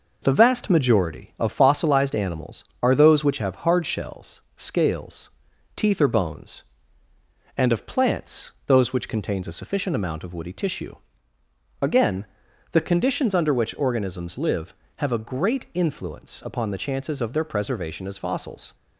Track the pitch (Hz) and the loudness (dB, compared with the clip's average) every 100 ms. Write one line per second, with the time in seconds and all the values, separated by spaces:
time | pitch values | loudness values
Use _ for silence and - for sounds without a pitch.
0 | _ _ 143 143 240 254 - 170 127 107 | _ _ 0 6 4 4 2 2 6 4
1 | 82 65 - - 110 - 135 147 156 139 | 2 -6 -16 -4 -4 4 2 4 2 2
2 | 139 110 95 80 - - - _ 123 131 | 0 -2 -2 -4 -10 -14 -18 _ 2 6
3 | 156 151 147 - 101 92 170 180 - - | 8 6 2 0 -4 -2 2 2 0 -6
4 | 73 - - - _ - - - 151 82 | -6 -12 -18 -20 _ -10 -4 2 2 0
5 | - - - _ _ _ _ - 214 196 | -8 -16 -20 _ _ _ _ -2 0 4
6 | 139 113 85 78 - - _ _ _ _ | 4 4 0 -4 -14 -18 _ _ _ _
7 | _ _ _ _ _ - 123 117 - - | _ _ _ _ _ 0 2 2 -2 0
8 | 254 95 - - - _ - 131 123 127 | 0 0 -6 -12 -12 _ 4 4 4 0
9 | - 113 98 98 87 - - 196 - 139 | -2 -4 -2 -4 -4 -10 -6 -4 -2 -2
10 | 90 80 90 87 82 - 190 - 58 50 | -2 -4 -6 -8 -8 -4 -6 -4 -10 -12
11 | _ _ _ _ _ _ _ _ 139 240 | _ _ _ _ _ _ _ _ 0 2
12 | 156 95 104 _ _ _ _ 165 - 175 | 2 0 -6 _ _ _ _ 0 2 2
13 | 247 - 247 190 151 127 110 - 135 117 | 2 0 0 2 2 2 0 0 0 0
14 | 95 90 87 - 160 95 82 _ _ - | -4 -4 -8 -4 -2 -2 -6 _ _ -6
15 | 143 117 110 131 185 262 - 175 170 - | -2 -2 -4 -2 -2 -2 -4 -2 -2 -2
16 | 87 73 - - 117 - 107 95 - 135 | -8 -8 -14 -12 -8 -4 -2 -2 -4 -4
17 | 127 139 117 147 156 104 104 113 82 - | -4 -4 -2 -2 -2 -2 -2 -4 -4 -6
18 | 95 98 - 180 - - - _ _ | -8 -6 -6 -4 -6 -12 -16 _ _